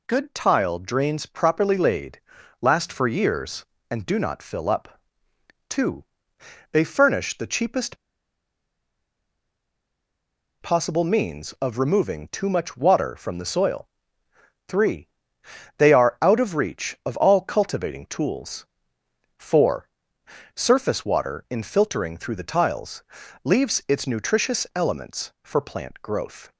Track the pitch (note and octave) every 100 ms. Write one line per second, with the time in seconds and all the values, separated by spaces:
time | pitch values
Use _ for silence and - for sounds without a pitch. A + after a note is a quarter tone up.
0 | - B3 D4+ - G3+ C#3+ F#2 F2 F#2 B2
1 | C#3+ D3+ - - E3 E3 G3+ G3 D3+ E2+
2 | C#2 - _ - - _ B2 E3 - -
3 | B2+ C#3 F3+ D#2 C2 - _ _ _ A#2+
4 | F#2+ G#3 A2+ C#2 - F#2+ E2 - - _
5 | _ _ _ _ _ _ _ - A3+ -
6 | _ _ _ _ - - _ D3+ D#3+ -
7 | C#4 G2+ - - A2+ - A#3 C4 - -
8 | _ _ _ _ _ _ _ _ _ _
9 | _ _ _ _ _ _ _ _ _ _
10 | _ _ _ _ _ _ - E3+ - D#3+
11 | E3+ G#3+ G2 D2 - - C3 A2 C3+ G3
12 | G#2+ D#2 D2+ - G3 F3+ - B2+ D#3 F3+
13 | C#2 - - F2 F2 F3 F#3 D2+ - _
14 | _ _ _ _ _ _ - F#3 G#3+ E2+
15 | - _ _ _ - - - - D3+ C3+
16 | A#2+ - E3+ G#3+ A#3 D#3 G2 - - -
17 | C3+ A2+ F#3+ G3+ - - G3 A2 E2+ C#2
18 | - - C#3+ C2+ C2 - - _ _ _
19 | _ _ _ _ - D#3 A2 A1+ _ _
20 | _ _ - - - - - C4 - A2+
21 | G#2 E2 C2+ D2 _ A#2+ A2 G3 G#3 A2+
22 | E2+ E2+ - F#2+ F2 E3 D3 B1 - -
23 | _ - - - B2+ A3 C4+ - - C#3
24 | - A2+ - G#3+ - A#3+ - F3+ D#3 D#2
25 | - - - _ - D3 - F#2+ C2 -
26 | - G#2 C2 - -